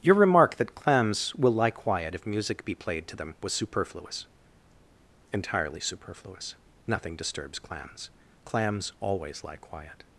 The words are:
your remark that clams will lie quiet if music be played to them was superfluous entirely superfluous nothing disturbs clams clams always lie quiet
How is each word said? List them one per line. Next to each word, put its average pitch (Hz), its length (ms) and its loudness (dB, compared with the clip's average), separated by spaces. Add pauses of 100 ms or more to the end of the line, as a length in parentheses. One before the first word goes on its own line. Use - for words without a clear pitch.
your 175 120 8
remark 180 400 8
that - 180 -4
clams 117 640 2
will 127 180 4
lie 113 160 4
quiet 90 460 -2
if 87 100 -10
music 104 400 -4
be 101 80 -4
played 82 340 -6
to - 80 -14
them 78 260 -10
was 98 120 -4
superfluous - 720 -6 (1040)
entirely 87 460 -4
superfluous - 800 -12 (280)
nothing 85 300 -4
disturbs 76 420 -10
clams - 520 -14 (340)
clams 104 560 -2
always 90 440 -6
lie 76 140 -12
quiet - 460 -16 (140)